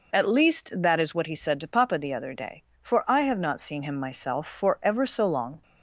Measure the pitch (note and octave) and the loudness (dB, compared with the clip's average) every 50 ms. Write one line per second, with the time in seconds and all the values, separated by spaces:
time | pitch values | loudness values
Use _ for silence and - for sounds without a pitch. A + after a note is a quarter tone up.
0 | _ _ - G3 F#3+ G3 A3+ C#4 D#4 E4 D4+ - - - - F#3 E3+ F3 E3 D#3+ | _ _ 0 2 2 4 4 6 6 4 4 2 -4 -6 -4 0 2 2 4 4
1 | D#3+ D3+ - E3+ D#3+ D#3+ D#3 - - D#3 D3 C#3+ D#3 - - A#3 B3 B3 F#3+ D3+ | 2 0 0 -2 -2 -2 -4 -4 -2 -2 -2 -2 -4 0 2 2 2 2 0 -4
2 | C#3+ C#3 C3+ A#2 C3 C3 C3 - A#2+ - - - _ _ _ _ _ - A#3+ G#3+ | -2 -4 -4 -6 -6 -8 -10 -10 -10 -12 -12 -18 _ _ _ _ _ 0 0 0
3 | - - B3+ C#4+ C#4+ C4+ B3 G3 E3+ D3+ C3 - - - D3+ D3 C#3 D3 C#3+ C#3 | 2 2 2 2 2 2 0 0 0 -2 -2 -4 -6 -6 -6 -6 -6 -6 -4 -4
4 | C3+ C3 C3+ - - C#3 B2+ C#3+ D#3 - - - - G3 - - - G3+ G#3+ A#3+ | -4 -4 -2 -2 -2 0 -2 -2 -4 -6 -6 0 0 0 0 2 0 0 0 0
5 | C4+ B3 - - G#3+ F#3+ D#3 C3 A#2 B2 D#3+ D#3+ _ _ _ _ | -2 -2 0 0 0 2 2 -2 -2 -4 -10 -16 _ _ _ _